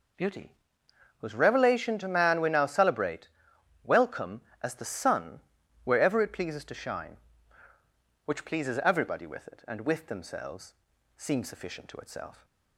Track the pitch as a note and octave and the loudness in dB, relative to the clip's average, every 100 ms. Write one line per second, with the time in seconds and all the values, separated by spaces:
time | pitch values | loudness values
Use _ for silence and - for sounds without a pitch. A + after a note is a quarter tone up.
0 | _ _ F#3 D3+ - _ _ _ _ _ | _ _ -6 -6 -18 _ _ _ _ _
1 | _ _ A2 G#2+ F3 C4 B3+ B3 A#3+ G#3+ | _ _ -10 4 4 6 4 4 -2 -4
2 | F#3+ F3+ E3+ E3 D#3+ D3+ C#3+ - F#3+ A2 | -2 2 4 4 2 2 2 4 4 4
3 | F#2 D#2+ - _ _ _ _ _ - F#3+ | -4 -4 -14 _ _ _ _ _ 4 4
4 | A#3+ - F2+ A2 _ _ B2+ - A2+ - | 4 -2 -8 -10 _ _ -10 -8 -10 0
5 | - C#3+ E2 B2+ _ _ _ _ - B2 | 2 2 -2 -18 _ _ _ _ 0 4
6 | E3+ A3 G#3+ - E3+ D3+ - - C3 F#2 | 4 4 -2 -4 -6 -6 -10 -10 -6 -8
7 | E2 - _ _ _ - - _ _ _ | -8 -16 _ _ _ -20 -20 _ _ _
8 | _ _ - D3 - E3 C3+ B2 F3 E3+ | _ _ -6 -6 -4 -4 -2 0 2 2
9 | B2 E2 E2 - - - - G#2+ A#2 D#3+ | -2 -6 -8 -12 -14 -20 -12 -6 -2 -2
10 | - G2+ F2 F2+ C2+ F#2 - _ _ _ | -4 -10 -8 -10 -10 -12 -16 _ _ _
11 | _ _ - C3+ - - F2+ - - - | _ _ -4 -4 -4 -10 -12 -12 -14 -16
12 | - - - - _ _ _ | -14 -12 -12 -16 _ _ _